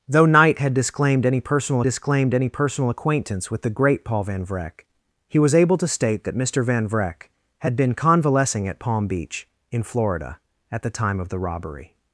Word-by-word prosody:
Though 155 +4 +6
Knight 155 -1 +7
had 140 -1 0
disclaimed 135 +1 +1
any 125 0 +2
personal 135 -1 0
disclaimed 130 +1 0
any 125 0 +1
personal 140 -1 -1
acquaintance 120 -8 -3
with 110 0 -6
the 120 - -2
great 135 +5 +1
Paul 110 -3 -3
Van 95 -2 -6
Vreck, 90 -4 -9 0.4
he 155 - +1
was 150 +1 +4
able 175 +2 +6
to 175 - -2
state 110 -8 -1
that - - -6
Mister 130 +2 -1
Van 120 -3 0
Vreck 100 -6 -4 0.3
had 125 - -2
been 125 -2 +1
convalescing 135 -9 +2
at 95 - -8
Palm 110 -3 -2
Beach, 90 -4 -7 0.2
in 120 - -3
Florida, 105 -8 -4 0.3
at 115 0 -7
the 120 - -4
time 100 -3 -2
of 90 -1 -8
the 95 - -6
robbery. 85 -4 -9
125 Hz, 195 wpm, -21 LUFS, 105-140 Hz, 0.4 s, Knight